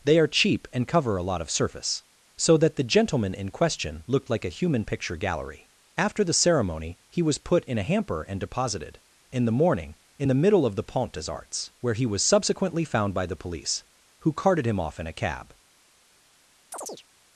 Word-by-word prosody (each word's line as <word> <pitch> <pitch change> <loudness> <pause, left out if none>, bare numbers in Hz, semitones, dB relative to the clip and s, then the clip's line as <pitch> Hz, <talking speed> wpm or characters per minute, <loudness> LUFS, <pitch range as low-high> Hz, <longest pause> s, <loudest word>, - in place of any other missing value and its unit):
They 150 +3 +6
are 160 -2 +6
cheap 205 - +3
and 125 -2 -1
cover 140 -8 +2
a 90 - -3
lot 90 -2 -3
of 80 - -7
surface, - - -1 0.3
so 165 - +6
that 160 0 +3
the 145 - 0
gentleman 120 - +2
in 100 -1 -7
question 85 - -2
looked 135 +1 -1
like 110 - -1
a - - -7
human 155 - 0
picture - - -6
gallery. - - -6 0.3
After 210 0 +2
the 160 - -1
ceremony, 90 - +3
he 175 - -2
was 150 -5 +2
put 175 -1 +1
in 125 -4 -3
a - - -1
hamper 205 +6 -1
and 95 0 -8
deposited, 125 -4 -5 0.3
in 125 -2 0
the 115 - +1
morning, 110 - +1 0.2
in 140 -1 -1
the 130 - +3
middle 195 0 +5
of 100 - -3
the - - -2
Pont - - -4
des - - -7
Arts, - - -6
where 120 -2 -1
he 130 - -1
was 100 -5 0
subsequently 195 -5 +3
found 105 - -1
by 95 - -1
the - - -7
police, 85 -5 -4 0.3
who 160 - 0
carted 170 -6 +2
him 110 -4 0
off 80 -1 -6
in 80 - -8
a 80 - -9
cab. - - -6
125 Hz, 200 wpm, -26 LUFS, -, 0.3 s, They